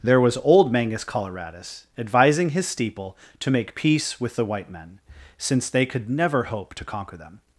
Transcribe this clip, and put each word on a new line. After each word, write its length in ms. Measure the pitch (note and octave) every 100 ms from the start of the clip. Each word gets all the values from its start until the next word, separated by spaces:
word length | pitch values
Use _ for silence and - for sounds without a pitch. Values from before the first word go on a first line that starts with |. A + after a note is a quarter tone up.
There 160 | A2+ B2+
was 180 | B2 A#2+
old 280 | C#3+ F#3 C#3
Mangus 320 | A#2+ A#2 A2
Coloradus 800 | - A2+ F#2+ F#2 E2 E2+ - - _ -
advising 540 | G#2+ B2 C#3 D3+ F3
his 160 | D#3+ F#3
steeple 480 | - A2+ G2+ F#2+ - - _
to 120 | -
make 240 | C3 G#2+
peace 440 | - D#3 D3+ - -
with 160 | A#2+
the 100 | -
white 260 | G#2+ G#2 F2+
men, 260 | F2 E2 G2 _ - - _
since 320 | - C3 -
they 160 | B2+
could 240 | B2+ B2+ G#2+
never 360 | C#3 E3+ C#3+
hope 280 | G2+ A2 F#2
to 100 | -
conquer 320 | - G#2 F#2+ E2+
them. 240 | D#2 G2+ _